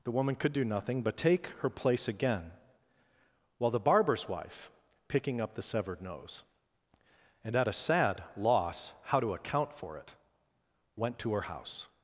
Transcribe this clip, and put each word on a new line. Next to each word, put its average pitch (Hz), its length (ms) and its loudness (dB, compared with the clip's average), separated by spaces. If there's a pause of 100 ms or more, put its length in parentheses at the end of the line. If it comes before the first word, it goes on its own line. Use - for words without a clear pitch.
The 123 80 -4
woman 135 240 2
could 143 180 0
do 139 120 2
nothing 113 380 -2
but 110 160 0
take 175 300 2 (120)
her 135 100 0
place - 380 0
again, 98 440 -2 (1040)
while 120 120 2
the 117 100 2
Barber's 156 480 4
wife, - 420 -8 (380)
picking 135 320 0
up 110 140 -4
the 117 80 -6
severed 92 400 -4
nose, - 420 -12 (1000)
and 110 100 -4
at 127 140 4
a 101 40 0
sad 123 520 2 (120)
loss 101 580 2 (100)
how 139 160 4
to 110 140 0
account 143 400 -2
for 78 240 -12
it, - 160 -18 (840)
went 117 220 -2
to 110 160 -2
her 101 80 0
house. - 460 -10 (160)